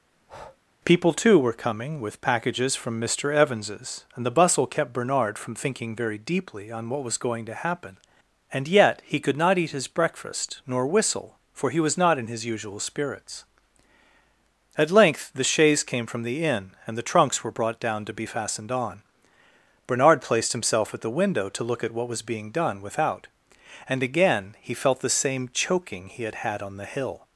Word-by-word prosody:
People, 175 -2 +5
too, 225 +6 +7
were 120 -4 +1
coming 120 +7 -5
with 105 0 -8
packages 125 +2 0
from 115 -2 -6
Mister 130 +5 -1
Evans's, 125 -6 0
and 120 - -6
the 125 +5 -3
bustle 175 +1 +6
kept 150 -5 -3
Bernard 125 -4 -1
from 115 - -10
thinking 120 -4 -6
very 110 -3 -4
deeply 115 - -6
on 115 +1 -8
what 140 -1 -5
was 110 -3 -1
going 115 -2 -4
to 115 +7 -10
happen; 170 - -5 0.5
and 135 +2 -4
yet 200 +2 +6
he 150 -4 -3
could 140 0 0
not 180 +3 +4
eat 165 -4 0
his 135 -3 -5
breakfast, - - -3
nor 125 0 -1
whistle, 210 +7 +1 0.2
for - - -2
he 165 - -1
was 155 -1 +2
not 170 -4 +5
in 115 -3 -6
his 115 -1 -7
usual 110 -3 -7
spirits. 145 -1 -6 1.3
"At 155 +3 +3
length 205 -7 +6
the 130 -2 -1
chaise 150 0 +6
came 120 -3 -4
from 115 0 -7
the 125 +8 -4
inn, 100 -11 -1
and 115 0 -8
the 120 - -5
trunks 155 -9 +4
were 115 - -4
brought 115 -1 -3
down 110 -3 -3
to 115 +1 -9
be 110 - -7
fastened 110 +1 -5
on. 115 -5 -4 0.8
"Bernard 140 +4 +6
placed 115 -2 +1
himself 110 -2 +1
at - - -10
the 115 +5 -5
window 185 - +1
to 120 - -6
look 120 0 -4
at - - -4
what 120 +1 -4
was 115 -1 -5
being 110 -2 -7
done 115 -9 -2
without; 100 - -3 0.6
and 130 0 -2
again 130 - +2
he 120 - -7
felt 130 +1 +1
the 130 - -2
same 130 +1 +1
choking 140 - -1
he 115 +5 -10
had 110 - -7
had 105 - -3
on 100 -1 -10
the 100 0 -11
hill. - - -7
120 Hz, 190 wpm, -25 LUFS, 115-150 Hz, 1.3 s, too